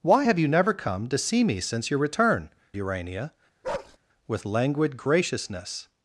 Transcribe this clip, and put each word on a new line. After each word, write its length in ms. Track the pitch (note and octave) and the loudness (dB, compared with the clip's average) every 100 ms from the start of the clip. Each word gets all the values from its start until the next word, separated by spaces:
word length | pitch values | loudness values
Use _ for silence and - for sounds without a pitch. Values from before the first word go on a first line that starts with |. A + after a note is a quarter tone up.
'Why 200 | D#3 A#3+ | 6 4
have 180 | C4+ F3+ | 6 4
you 80 | D3+ | 4
never 260 | D#3+ F#3+ | 4 2
come 340 | G#3 - F#2+ A#2 | 0 -4 -4 -2
to 100 | C#3+ | -4
see 260 | - A#3 | 0 2
me 160 | A3 G2 | 2 0
since 300 | - A2+ - | -2 -4 -2
your 100 | C#3+ | 0
return?' 500 | D3 - A#3 B2+ D#2 _ _ G2+ | 0 2 2 2 -4 _ _ -6
Urania, 560 | F#2+ F#2 F2 F#2 C#3+ _ _ _ C5 - - _ _ _ - | -4 -4 -6 -8 -10 _ _ _ -8 -8 -10 _ _ _ -6
with 180 | A2 G#2 | -4 -2
languid 500 | A2 C3 C#3+ D#3 B2+ | 0 0 2 -2 -2
graciousness. 920 | C3 E3 F3+ B2 - F#2 - - - _ | 2 2 2 -6 -6 -10 -10 -14 -16 _